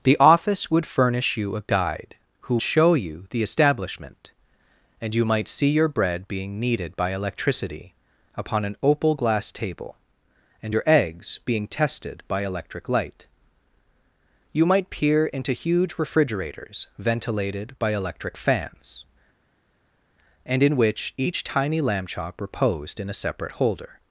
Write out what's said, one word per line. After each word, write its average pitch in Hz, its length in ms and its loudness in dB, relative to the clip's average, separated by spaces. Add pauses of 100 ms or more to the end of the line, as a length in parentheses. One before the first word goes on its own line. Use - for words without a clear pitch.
The 135 160 6
office 165 520 4
would 160 160 2
furnish 123 500 0
you 101 180 -2
a 107 120 -6
guide 90 480 -2 (260)
who 123 180 0
show 165 340 4
you 90 360 -4
the 117 120 -2
establishment; 107 880 0 (680)
and 110 160 -4
you 117 80 4
might 110 240 0
see - 220 2
your 156 180 4
bread 92 400 -2
being 98 320 -6
kneaded 113 340 -2
by 92 200 -2
electricity, 98 800 -2 (400)
upon 107 300 -2
an 101 160 -6
opal 147 320 2
glass 113 360 0
table, - 460 -8 (680)
and 110 140 -4
your 110 140 2
eggs 92 580 2
being 107 220 -2
tested - 600 -4
by 98 160 -2
electric 92 460 -8
light; 101 380 -2 (1300)
you 156 120 4
might 185 240 2
peer 151 380 2
into 135 260 -4
huge 175 460 0
refrigerators, 113 1000 -2
ventilated 104 800 -2
by 107 160 0
electric 95 460 -6
fans, - 640 -4 (1400)
and 131 180 2
in 143 140 4
which 110 400 2
each 135 260 -2
tiny 147 380 -2
lamb 101 260 -2
chop 87 320 -8
reposed 98 580 -2
in 98 120 -6
a 101 100 0
separate - 380 -4
holder. 107 420 -2 (120)